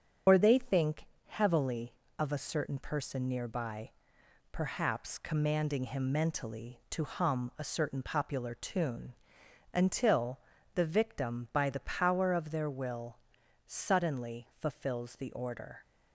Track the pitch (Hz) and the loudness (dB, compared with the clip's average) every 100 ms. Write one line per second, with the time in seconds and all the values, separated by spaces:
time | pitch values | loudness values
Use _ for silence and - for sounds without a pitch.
0 | _ _ - 190 208 254 - 180 156 - | _ _ 6 8 8 6 4 2 2 -2
1 | - _ _ - 208 165 135 120 120 _ | -12 _ _ 0 4 4 2 -2 -6 _
2 | _ - 147 143 - 151 - 139 - 151 | _ -4 -2 -2 -2 -2 -2 -4 -2 -4
3 | - 131 127 127 120 120 117 107 113 _ | -2 -4 -2 -2 -4 -4 -4 -6 -10 _
4 | _ _ - _ _ - 147 - 151 113 | _ _ -20 _ _ -4 -4 0 -2 -2
5 | - - - 156 151 151 151 139 123 131 | -6 -10 -2 0 2 2 0 -2 -2 -2
6 | 131 147 160 - 113 113 120 123 _ - | 0 2 0 -2 -8 -8 -10 -14 _ -4
7 | 151 - 170 127 123 - 151 - 151 135 | -4 0 0 2 -2 -6 -4 -2 -2 -2
8 | - 151 - 139 120 120 - 185 151 120 | -2 -2 -2 -4 -4 -8 -4 0 0 -2
9 | 123 - _ - - - - - 185 - | -10 -16 _ -20 -20 -20 -4 2 2 4
10 | 233 143 120 - - _ _ - 160 180 | 4 4 2 -8 -16 _ _ -2 2 2
11 | 226 - 123 120 120 147 143 165 - - | 0 -2 -4 -4 -2 0 0 -2 -6 0
12 | 180 180 185 175 156 156 151 131 127 120 | 2 4 2 2 0 -4 -2 -2 -4 -4
13 | 120 - _ _ _ _ _ - - 185 | -8 -14 _ _ _ _ _ -6 2 2
14 | 170 131 120 117 - _ 156 - 139 123 | 4 -2 -4 -8 -12 _ -4 -2 -2 -2
15 | 120 - 131 - 123 117 - 120 _ _ | -4 -8 -8 -4 -6 -6 -10 -14 _ _
16 | _ | _